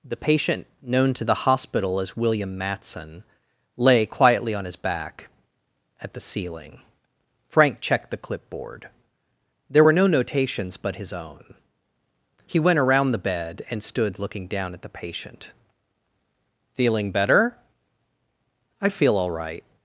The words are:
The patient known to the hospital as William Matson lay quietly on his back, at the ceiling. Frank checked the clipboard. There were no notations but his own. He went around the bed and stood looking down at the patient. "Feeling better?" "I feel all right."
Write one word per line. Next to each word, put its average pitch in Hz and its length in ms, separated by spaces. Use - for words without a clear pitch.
The 120 140
patient 151 480
known 131 320
to 117 120
the 107 180
hospital 98 560
as 95 180
William 107 400
Matson 95 680
lay 120 300
quietly 117 480
on 101 100
his 90 100
back, 82 540
at - 120
the 117 80
ceiling. 82 580
Frank 147 360
checked - 300
the - 60
clipboard. - 680
There 151 140
were 156 140
no 185 120
notations 131 720
but 98 220
his 101 160
own. 82 400
He - 140
went 165 180
around 135 340
the 117 60
bed 85 520
and 110 120
stood 107 360
looking 101 280
down 92 280
at 85 80
the - 80
patient. - 640
"Feeling 110 360
better?" 135 460
"I 196 80
feel 127 260
all 90 160
right." 80 320